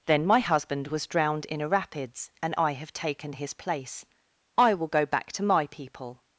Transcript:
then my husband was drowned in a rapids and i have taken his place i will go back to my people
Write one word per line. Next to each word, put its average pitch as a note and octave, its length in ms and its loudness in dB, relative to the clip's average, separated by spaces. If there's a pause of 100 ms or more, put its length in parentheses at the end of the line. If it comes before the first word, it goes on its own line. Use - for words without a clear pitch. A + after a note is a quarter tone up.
then D3+ 200 4
my G#3+ 140 6
husband D3 480 0
was D3 200 -4
drowned D#3 380 0
in D3+ 160 -6
a D3+ 80 -2
rapids D#3+ 640 -4 (100)
and E3 140 -2
i D#3 160 2
have C#3+ 220 -12
taken D3 400 -6
his C#3+ 200 -8
place - 520 -8 (500)
i A#3 180 8
will E3 140 0
go D3+ 180 4
back - 280 -2
to - 80 -6
my F#3 240 4
people B2+ 560 -14 (160)